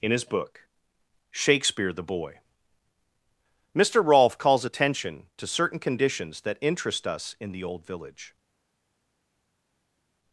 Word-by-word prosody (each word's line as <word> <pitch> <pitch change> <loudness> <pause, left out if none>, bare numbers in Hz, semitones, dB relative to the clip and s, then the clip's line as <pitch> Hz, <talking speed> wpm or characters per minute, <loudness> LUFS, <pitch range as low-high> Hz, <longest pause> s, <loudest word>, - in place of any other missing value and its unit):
In 110 - -1
his 120 0 +1
book, 120 - -6 0.7
"Shakespeare 120 -9 +2
the 90 - -9
Boy," 90 -1 -8 1.4
Mister 205 +1 +5
Rolfe 135 -6 +7
calls 135 -4 +3
attention 140 +3 -2
to - - -12
certain 170 0 -1
conditions 135 - -2
that 105 - -5
interest 155 +5 -2
us - - -6
in 100 - -10
the 95 0 -10
old 90 -2 -10
village. 90 -3 -14
120 Hz, 115 wpm, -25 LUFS, 95-140 Hz, 1.4 s, Rolfe